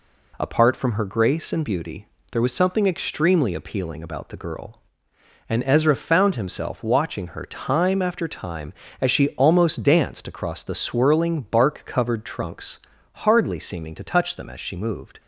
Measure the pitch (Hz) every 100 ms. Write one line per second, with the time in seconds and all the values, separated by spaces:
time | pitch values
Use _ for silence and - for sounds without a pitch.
0 | _ _ _ - - - 120 - 127 104
1 | 98 113 113 143 - 165 139 90 80 80
2 | - _ _ 117 123 - 185 220 202 175
3 | - - 165 185 117 85 - 104 85 76
4 | 82 78 - - 85 80 - - _ _
5 | _ _ _ _ _ 117 131 151 156 139
6 | - 165 202 123 92 - 80 80 110 127
7 | - - 87 80 - - - 143 180 190
8 | 180 - 160 - 90 82 78 - - -
9 | 135 - 135 - 143 175 170 131 104 165
10 | 90 - - - 87 80 - 90 - 120
11 | 135 156 170 160 107 113 139 - - -
12 | 120 113 - - 82 - - - - _
13 | _ - - 233 143 85 - 87 80 78
14 | - 175 - - 60 62 - 87 113 78
15 | 67 -